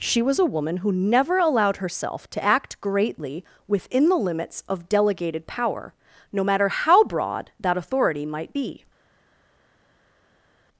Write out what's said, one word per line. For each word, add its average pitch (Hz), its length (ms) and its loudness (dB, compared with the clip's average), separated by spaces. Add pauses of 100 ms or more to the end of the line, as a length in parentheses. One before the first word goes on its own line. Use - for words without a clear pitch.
She 233 200 0
was 269 160 2
a 370 60 4
woman 160 320 -2
who 196 140 -2
never 240 460 2
allowed 247 400 2
herself - 540 -8
to - 120 -6
act 220 380 0
greatly 196 640 -2 (240)
within 254 420 2
the 370 80 4
limits 170 500 -4
of 175 220 -6
delegated 175 560 0
power, - 480 -6 (400)
no 196 100 0
matter 196 260 2
how 359 340 4
broad 107 560 -2
that 180 180 0
authority 170 480 0
might 151 300 -8
be. 262 320 -6 (1900)